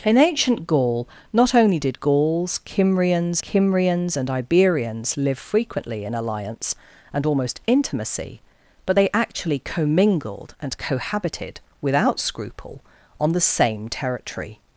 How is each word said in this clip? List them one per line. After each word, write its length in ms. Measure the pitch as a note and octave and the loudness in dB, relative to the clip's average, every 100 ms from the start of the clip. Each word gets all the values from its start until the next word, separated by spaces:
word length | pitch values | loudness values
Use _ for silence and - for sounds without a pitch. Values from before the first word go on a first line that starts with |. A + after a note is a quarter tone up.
In 140 | G#3+ A#3 | 4 6
ancient 480 | D#4+ D4 - A3 | 4 4 0 0
Gaul 420 | E3 D3+ B2 A#2+ A#2+ - - | 0 2 2 0 -6 -14 -2
not 220 | G#3+ B3 | 2 4
only 240 | A#3+ A3 E3+ | 6 4 4
did 220 | C#3+ - | 0 0
Gauls, 600 | D3 C#3+ D3+ E3 F3+ - | 2 4 2 0 -2 -6
Kymrians 800 | - - F#3+ F#3 F3+ F3 E3+ F3 | -4 0 2 4 2 2 0 -4
Kymrians, 760 | - G3 G3 F#3 F#3 F3 F3 D3 | 0 2 4 2 2 0 -2 -2
and 120 | B2+ | -2
Iberians 880 | C3 B2 E3+ F#3+ D#3+ A#2 A2 A2+ - | -4 2 4 4 2 -2 -4 -6 -2
live 220 | C#3 C3 | -2 -2
frequently 640 | - G#3+ A#3 - - A2 | -2 -2 0 -6 -6 -6
in 100 | G2+ | -4
alliance 640 | A#2 A#2 G#2+ G#2 A2+ - - - - - | -4 -2 -4 -6 -8 -10 -10 -14 -20 -8
and 120 | C#3+ | -2
almost 360 | D3 C#3+ B2+ - | 0 0 -2 -4
intimacy, 760 | - C4+ C#4 A#2 G#2+ - - A2+ _ _ _ _ | 0 2 2 -4 -6 -8 -10 -12 _ _ _ _
but 120 | - | 0
they 160 | F#3+ G3 | 2 2
actually 460 | G#3+ - - E3+ C#3 | 0 -2 -4 -4 -4
commingled 960 | - - D3+ D#3+ G#3 F3+ A2+ G2+ - - | -4 -2 2 4 4 2 -2 -12 -14 -10
and 160 | C#3 - | -10 -8
cohabited 840 | - C3+ - G#3+ F3 - F2+ - _ _ | -4 -4 -2 -4 -4 -6 -12 -12 _ _
without 360 | C#3 C#3 A3+ - | 0 2 2 0
scruple 600 | - - G#2 - - - _ _ _ _ | -6 -8 -10 -10 -16 -16 _ _ _ _
on 120 | D#3 | 0
the 80 | F3 | 0
same 480 | - - B2 G#2+ A2+ | 0 2 0 0 -8
territory. 760 | - B2+ B2 - - G2+ G#2 _ | -6 -4 -6 -8 -10 -10 -14 _